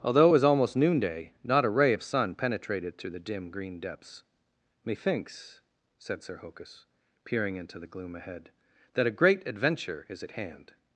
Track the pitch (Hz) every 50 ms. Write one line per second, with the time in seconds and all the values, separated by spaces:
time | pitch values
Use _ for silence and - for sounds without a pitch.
0 | - 123 123 143 160 170 170 135 127 147 143 143 127 107 - 127 143 170 175 135
1 | 104 87 80 82 80 - _ _ - 117 127 143 131 110 101 131 143 135 110 95
2 | - - - 135 113 95 87 - 131 127 113 101 - - 104 95 87 87 - -
3 | - 98 85 90 87 104 107 98 90 87 85 98 95 95 90 85 90 92 85 _
4 | - - - - _ _ _ _ _ _ _ _ _ _ _ _ _ 113 110 -
5 | - 196 175 - - - - - - - - _ _ _ _ _ _ _ _ _
6 | - - 101 82 - - 90 - - 85 _ - 85 - - - _ _ _ _
7 | _ _ _ _ _ - 123 113 107 98 92 92 87 87 - 90 85 82 - 92
8 | 90 87 85 85 - 95 90 85 80 - _ _ _ _ _ _ _ _ _ -
9 | 123 120 107 - 165 185 196 190 - - 113 101 120 147 165 - - - 82 73
10 | 78 - 98 85 - - - 117 104 85 76 69 73 - _ _ _ _ _